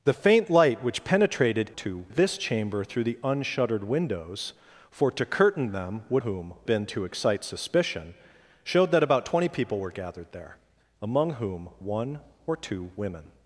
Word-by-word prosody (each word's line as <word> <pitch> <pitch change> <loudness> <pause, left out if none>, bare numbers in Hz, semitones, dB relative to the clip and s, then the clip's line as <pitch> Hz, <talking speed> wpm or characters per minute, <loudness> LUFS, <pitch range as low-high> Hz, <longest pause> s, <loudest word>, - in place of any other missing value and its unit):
The 140 - +5
faint 205 - +5
light 165 -8 +6
which 120 -1 -2
penetrated 115 - +3
two 90 -5 -8
this 185 - +2
chamber 105 - -2
through 120 +3 -3
the 115 0 -3
unshuttered 135 -5 -1
windows, 100 - -3 0.4
for 140 -3 +1
to 135 -1 -2
curtain 150 - +3
them 95 +3 -7
would 130 +1 +2
whom 95 -8 -5
been 110 -3 +1
to 100 0 -5
excite 90 - -1
suspicion, 90 - -2 0.5
showed 180 +1 +4
that 165 -3 +6
about 145 - +3
twenty 170 0 +1
people 120 -9 -3
were 95 -2 -6
gathered 90 -3 -11
there, - - -15 0.5
among 145 +10 +1
whom 95 - -7
one 110 +9 -5 0.3
or 160 - 0
two 100 - -8
women. 90 -7 -8
115 Hz, 160 wpm, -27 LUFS, 100-150 Hz, 0.5 s, light